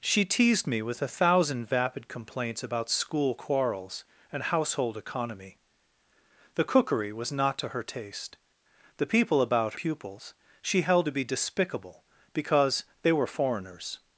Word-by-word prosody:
She 205 Hz, -2 st, +4 dB
teased 235 Hz, +2 st, +5 dB
me 115 Hz, -6 st, -1 dB
with 120 Hz, +2 st, -6 dB
a -, -, -1 dB
thousand 175 Hz, -7 st, +3 dB
vapid 125 Hz, 0 st, -1 dB
complaints 115 Hz, 0 st, -6 dB
about 115 Hz, -1 st, -4 dB
school 140 Hz, -5 st, +1 dB
quarrels 120 Hz, -11 st, -2 dB, 0.3 s
and -, -, -5 dB
household 150 Hz, -8 st, 0 dB
economy: 110 Hz, -4 st, -8 dB, 1.0 s
the -, -, +3 dB
cookery 105 Hz, 0 st, +2 dB
was 120 Hz, +4 st, -5 dB
not 135 Hz, -1 st, +1 dB
to -, -, -3 dB
her 125 Hz, -3 st, -5 dB
taste; 105 Hz, -3 st, -9 dB, 0.6 s
the -, -, 0 dB
people 225 Hz, -, +4 dB
about 115 Hz, -3 st, +1 dB
pupils, 145 Hz, -, -7 dB, 0.3 s
she 190 Hz, -3 st, +2 dB
held 175 Hz, -1 st, +4 dB
to 150 Hz, -, -1 dB
be 135 Hz, -1 st, -1 dB
despicable, 125 Hz, -, -2 dB, 0.3 s
because 145 Hz, -4 st, +3 dB, 0.2 s
they 165 Hz, -, +4 dB
were 155 Hz, -3 st, +2 dB
foreigners. 100 Hz, -, -4 dB
130 Hz, 145 wpm, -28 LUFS, 115-155 Hz, 1.0 s, teased